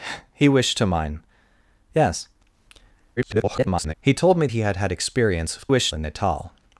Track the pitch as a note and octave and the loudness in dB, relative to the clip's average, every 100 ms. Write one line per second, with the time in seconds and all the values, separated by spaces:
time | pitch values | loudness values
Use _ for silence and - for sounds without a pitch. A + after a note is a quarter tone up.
0 | - - _ _ C#3+ C3+ A#2+ - G2+ E2+ | -12 -14 _ _ 4 4 2 0 0 0
1 | D#2 D#2 _ _ _ _ _ _ _ D#3+ | -2 -6 _ _ _ _ _ _ _ 0
2 | B2 - - _ _ _ _ - _ _ | 2 0 -12 _ _ _ _ -20 _ _
3 | _ - - - - - - F2 D#2 - | _ -6 -2 -2 -2 -2 -2 -2 -4 -2
4 | - C3 F3 F3 C#3+ A2+ G#2 F#2+ G2+ G2 | 0 2 2 2 0 0 -2 0 -2 -4
5 | - B2+ A2+ E2+ D#2+ - - C3 - D#2 | -4 0 0 0 -4 -8 0 0 0 -4
6 | D#2 - G2 D2 - _ _ | -8 -2 -2 -2 -8 _ _